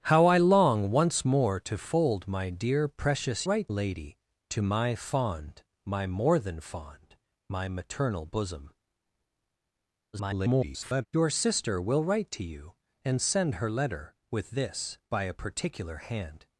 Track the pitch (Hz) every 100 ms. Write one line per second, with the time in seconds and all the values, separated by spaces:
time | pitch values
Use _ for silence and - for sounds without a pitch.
0 | - 160 170 175 175 196 170 107 98 123
1 | 170 - 127 139 117 95 - 101 - 160
2 | 151 101 92 95 95 90 117 139 151 -
3 | 143 139 - 113 185 214 - 101 101 85
4 | 73 - _ _ _ - 98 104 120 113
5 | - 139 120 82 76 - _ _ - 98
6 | 95 92 127 170 98 82 - 82 76 -
7 | _ - _ _ _ 95 95 92 - -
8 | 135 95 78 110 98 80 73 _ _ _
9 | _ _ _ _ _ _ _ _ _ _
10 | _ 104 98 98 98 131 78 67 - 131
11 | - 160 160 - 233 208 - 92 92 143
12 | 160 220 185 - 87 73 78 _ _ _
13 | 135 127 - 196 170 87 113 113 139 78
14 | 73 _ _ 110 - 123 120 - - -
15 | _ 107 95 - 104 - - - 85 80
16 | - 113 82 78 _